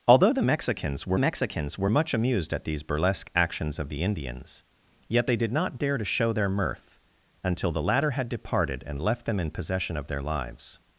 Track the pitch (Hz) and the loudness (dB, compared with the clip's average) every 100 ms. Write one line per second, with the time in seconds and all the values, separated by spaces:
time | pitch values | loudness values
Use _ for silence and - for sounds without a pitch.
0 | - 127 196 269 151 123 - - 73 69 | 8 8 8 4 2 2 0 -2 -2 -4
1 | - 95 139 - 113 - 73 - 95 123 | 0 2 2 0 -2 -2 -4 0 2 2
2 | 160 113 123 113 78 76 - 76 73 78 | 2 0 2 0 0 -4 -2 -4 -2 2
3 | 90 95 - 87 85 - 78 73 71 73 | 2 2 0 0 0 0 -4 -4 -6 -2
4 | 90 90 65 64 67 - _ _ _ _ | -2 -2 -6 -8 -10 -12 _ _ _ _
5 | _ 117 120 117 110 131 185 123 143 139 | _ 0 2 0 0 0 -4 -2 -2 -2
6 | 107 - 117 110 98 98 80 55 - - | -2 0 0 2 0 0 0 -4 -14 -20
7 | _ _ _ _ 92 90 90 80 82 120 | _ _ _ _ -2 0 0 0 0 0
8 | 151 123 120 120 - 110 76 65 - 71 | 0 -2 -4 -6 -2 0 0 -2 -6 -2
9 | 90 120 - 101 82 - 80 92 - 80 | -2 -2 -2 -2 -2 -4 -4 -4 -2 -6
10 | 69 71 69 76 60 58 - - _ | -4 -4 -2 -4 -4 -8 -8 -8 _